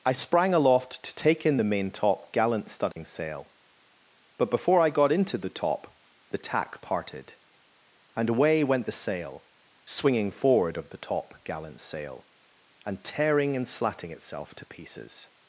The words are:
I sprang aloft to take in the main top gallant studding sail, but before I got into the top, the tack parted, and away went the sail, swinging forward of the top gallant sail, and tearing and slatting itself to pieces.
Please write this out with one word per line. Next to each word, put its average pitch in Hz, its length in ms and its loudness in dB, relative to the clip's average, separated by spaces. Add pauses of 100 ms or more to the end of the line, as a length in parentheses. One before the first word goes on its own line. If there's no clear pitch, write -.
I 127 100 2
sprang 175 420 4
aloft 131 480 4
to - 100 -10
take 160 320 2
in 147 140 4
the 113 60 2
main 101 280 0
top - 400 0
gallant 113 380 0
studding 87 340 -4
sail, 78 480 -6 (880)
but 120 120 0
before 180 300 4
I 160 100 6
got 143 220 4
into 185 260 2
the 92 120 -6
top, - 520 -6 (280)
the - 80 -6
tack - 440 -4
parted, - 520 -8 (840)
and 113 140 0
away 151 340 2
went 131 220 0
the 104 80 -4
sail, 85 560 -6 (360)
swinging 113 460 0
forward 95 460 2
of 82 140 -10
the - 60 -14
top - 460 -8
gallant 80 380 -10
sail, 71 460 -10 (580)
and 196 180 -6
tearing 147 540 0
and 127 100 -4
slatting 101 440 -4
itself - 440 -10
to - 100 -16
pieces. - 680 -12 (160)